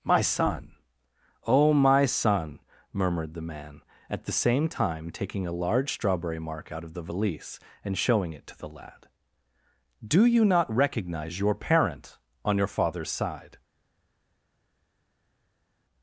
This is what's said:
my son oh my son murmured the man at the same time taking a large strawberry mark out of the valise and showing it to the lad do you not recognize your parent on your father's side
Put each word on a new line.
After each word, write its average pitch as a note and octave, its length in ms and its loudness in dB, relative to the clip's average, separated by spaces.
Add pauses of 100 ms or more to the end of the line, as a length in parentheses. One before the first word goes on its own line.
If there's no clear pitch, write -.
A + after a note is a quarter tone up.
my F3 180 4
son - 560 -2 (680)
oh D3 300 4
my C#3 320 6
son E2+ 560 0 (320)
murmured F2 400 0
the E2 80 -8
man D2+ 400 -10 (280)
at - 140 -6
the - 80 -6
same C#3 380 0
time E2 420 -2
taking F#2+ 340 -4
a E2+ 60 -4
large F#2 400 0
strawberry E2+ 500 -2
mark D#2+ 320 -8
out D#2+ 140 -8
of D#2+ 80 -14
the F2 80 -8
valise F2 580 -4 (240)
and F#2+ 140 -4
showing F#2 380 0
it - 100 -18
to - 140 -18
the D#2+ 100 -10
lad - 400 -18 (960)
do F#3 200 6
you A#3 180 6
not F3 260 4
recognize F2+ 680 -2
your G2+ 160 2
parent G2+ 640 0 (260)
on G2+ 140 2
your G2 80 2
father's E2 420 -2
side - 480 -6 (2500)